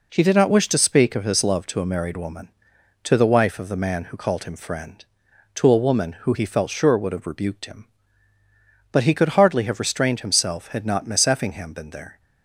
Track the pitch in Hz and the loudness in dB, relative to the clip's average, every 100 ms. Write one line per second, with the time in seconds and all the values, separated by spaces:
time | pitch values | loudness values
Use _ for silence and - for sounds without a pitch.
0 | _ - 170 196 196 208 - - - 151 | _ 0 4 4 4 2 2 0 4 4
1 | 123 117 101 95 104 92 - - 90 90 | 4 0 -2 0 0 -2 -2 -6 -2 -2
2 | 85 87 85 82 - _ _ _ _ _ | -4 -6 -10 -12 -18 _ _ _ _ _
3 | - 120 113 117 107 - 95 95 95 90 | 0 4 6 4 2 -2 -8 -4 -4 -4
4 | 87 - - 90 - 82 - 82 80 - | -8 -8 -6 -6 -8 -14 -10 -10 -10 -20
5 | - _ _ _ _ - 139 117 131 123 | -20 _ _ _ _ 2 4 4 2 0
6 | 82 80 - 117 107 113 90 - 156 113 | -2 -4 -4 -2 -2 -2 -2 0 2 2
7 | 101 90 87 76 101 98 - 107 - _ | -2 -6 -8 -6 -6 -6 -16 -18 -20 _
8 | _ _ _ _ _ _ _ _ _ 143 | _ _ _ _ _ _ _ _ _ 0
9 | 127 156 156 190 196 131 110 107 107 - | 2 2 2 6 4 4 -4 -4 -4 -2
10 | 131 123 101 - 95 85 - 117 107 101 | -2 -2 -2 -2 -2 -8 -8 -8 -2 -4
11 | 113 104 - 131 104 85 85 80 78 76 | -2 0 2 0 -2 -8 -12 -12 -14 -16
12 | 80 _ _ _ | -18 _ _ _